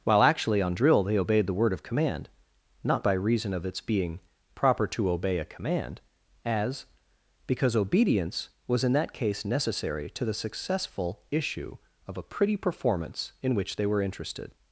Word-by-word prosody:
While - - +6
actually 105 -3 +5
on 90 -1 0
drill 130 - +6
they 105 +3 +1
obeyed 105 +1 +3
the 95 - 0
word 110 +2 +2
of 95 - -6
command, - - -1 0.6
not - - +1
by 100 - +4
reason 105 +2 +1
of 90 0 -4
its 95 - -4
being 90 -6 -1 0.4
proper - - +3
to 95 - 0
obey 90 +1 0
a 80 - -3
command, - - -4 0.4
as 115 +4 -2 0.6
because 125 -2 +1
obedience 105 - +2 0.2
was 125 0 +1
in 125 -1 +3
that 150 +3 +1
case 105 -5 -2
necessary 75 0 -1
to 125 - -4
the 110 -2 -1
successful 110 - -3
issue 150 0 -2 0.3
of - - -10
a - - -6
pretty 205 0 +1
performance 125 - -2
in 130 -1 +2
which 100 -3 -2
they 105 - 0
were 105 0 +2
interested. 95 -1 -6
105 Hz, 170 wpm, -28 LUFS, 95-125 Hz, 0.6 s, While